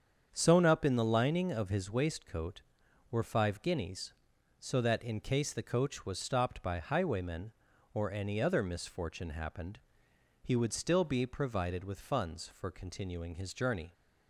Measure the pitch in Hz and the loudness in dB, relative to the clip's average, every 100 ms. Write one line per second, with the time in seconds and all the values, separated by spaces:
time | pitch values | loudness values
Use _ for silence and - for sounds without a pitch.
0 | _ _ _ - - 175 175 156 147 123 | _ _ _ 0 6 8 8 6 4 4
1 | 113 113 127 170 185 113 95 104 95 117 | 6 4 4 2 0 -2 0 0 0 0
2 | 156 - - 82 82 - _ _ _ _ | 0 -2 -8 -6 -6 -8 _ _ _ _
3 | _ 117 110 117 107 101 175 170 90 95 | _ -2 0 2 2 0 -2 -2 -4 -8
4 | - _ _ _ _ _ - 131 117 110 | -12 _ _ _ _ _ -2 0 2 2
5 | 120 107 - 147 147 - - 120 139 - | 0 -6 0 0 0 -4 -2 0 0 -4
6 | - 95 - 127 123 - 92 87 - 156 | -8 -6 0 0 0 -2 -4 -4 0 0
7 | 185 101 87 82 107 _ _ _ _ 110 | 0 0 -2 -6 -8 _ _ _ _ -2
8 | 104 104 101 104 151 180 95 87 - - | -2 -2 -2 0 2 2 0 -4 -6 -6
9 | 82 - 87 80 78 - 85 110 _ _ | -6 -6 -8 -6 -6 -6 -10 -10 _ _
10 | _ _ _ _ - 120 117 - - 180 | _ _ _ _ -2 0 2 -2 2 2
11 | 165 127 127 - 139 107 87 90 95 101 | 2 0 -2 -2 -2 0 0 -2 -6 -10
12 | - 135 85 80 - - 92 - 92 - | -2 -2 -2 -6 -14 -8 -10 -8 -10 -8
13 | 92 87 85 82 92 - 127 101 80 _ | -6 -6 -6 -8 -10 -4 -2 -2 -6 _
14 | _ _ | _ _